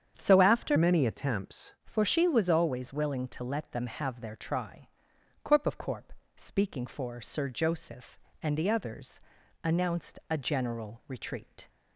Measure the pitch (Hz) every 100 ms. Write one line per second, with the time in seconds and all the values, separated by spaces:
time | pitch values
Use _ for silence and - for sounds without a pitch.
0 | _ - - 190 190 233 - 294 170 175
1 | 120 - 139 107 95 - - _ - -
2 | 214 - 349 269 175 165 170 127 127 143
3 | 151 135 127 - 123 143 - 123 120 -
4 | 139 120 113 107 - 135 110 - - _
5 | _ _ _ _ - 294 - - - 107
6 | - - _ - - - 202 131 120 -
7 | 123 120 - - 139 123 160 165 - 127
8 | - - - _ 156 147 180 226 117 113
9 | 120 - - _ _ _ 160 170 180 170
10 | - - _ - - 139 123 117 107 113
11 | - 131 - 117 - - - _ _